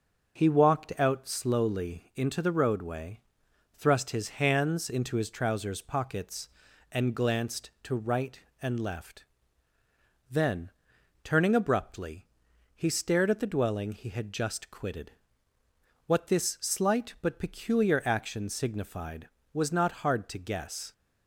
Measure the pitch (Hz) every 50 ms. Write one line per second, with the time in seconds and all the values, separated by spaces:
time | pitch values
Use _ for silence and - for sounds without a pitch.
0 | _ _ _ _ _ _ _ - 160 160 147 147 151 151 160 151 - - - -
1 | 143 135 135 131 - - - - - 123 120 120 117 110 101 95 90 85 85 85
2 | - _ _ - 131 135 - - 165 180 170 160 139 120 107 95 87 82 82 78
3 | 80 87 107 - _ _ _ _ _ _ _ _ _ _ _ - - 147 143 127
4 | - - - 113 104 - - - 143 139 139 139 143 156 165 170 - - 123 127
5 | 123 - - 113 110 - - - 131 113 110 104 101 101 95 - - - - 139
6 | 123 127 - 98 90 _ - - - - _ _ - - - _ - _ - 127
7 | 127 123 113 123 123 120 113 113 117 113 - - - - _ _ - - 135 117
8 | 107 117 120 127 135 131 131 - _ _ _ _ - 131 123 117 110 104 87 82
9 | - - - - - _ _ _ _ _ _ _ _ _ _ _ _ _ _ _
10 | _ _ _ _ _ _ 123 151 156 139 98 85 85 95 _ _ _ _ _ _
11 | _ _ _ _ _ - 156 160 170 196 220 240 196 - 127 98 - - - -
12 | 92 78 78 92 _ _ _ _ _ _ _ _ _ _ _ _ - 165 - -
13 | - - 170 175 190 196 214 208 240 208 160 139 123 113 107 104 101 104 104 -
14 | - 120 87 120 110 104 101 - 117 110 - - - _ - - - 98 80 76
15 | 71 - _ _ _ _ _ _ _ _ _ _ _ _ _ _ _ _ _ _
16 | _ - 165 170 - - 185 170 - - - _ - - - - 190 196 214 247
17 | 240 - - - - - - - - - - - - - 226 233 220 196 156 135
18 | - 123 113 107 - - - 110 104 101 - - - 120 107 104 95 - - 92
19 | 85 80 80 80 - - _ _ _ _ - 151 156 143 165 175 175 175 - -
20 | - 147 131 110 98 - - 98 90 104 107 90 73 - - - - - _ _
21 | _ _ _ _ _